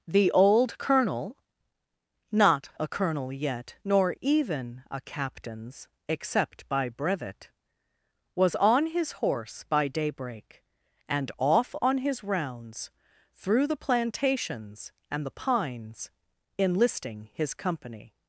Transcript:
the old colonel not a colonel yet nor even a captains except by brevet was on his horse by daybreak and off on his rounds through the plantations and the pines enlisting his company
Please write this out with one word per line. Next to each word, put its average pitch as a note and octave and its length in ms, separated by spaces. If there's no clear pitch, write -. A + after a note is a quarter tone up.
the F#3+ 240
old G#3+ 460
colonel A3 600
not F3+ 460
a D3+ 100
colonel D3+ 460
yet C3+ 500
nor G3 380
even D3+ 720
a C3+ 100
captains A#2+ 880
except - 640
by C3+ 200
brevet C#3 640
was F3+ 200
on B3 320
his E4 240
horse C3 420
by D3 240
daybreak C3+ 760
and C#3+ 320
off D#3+ 420
on C4 180
his C4 240
rounds C3 680
through B3 340
the C#4+ 100
plantations A#3 1120
and D3 160
the C3+ 60
pines B2+ 800
enlisting F3+ 720
his D#3 220
company A#2 600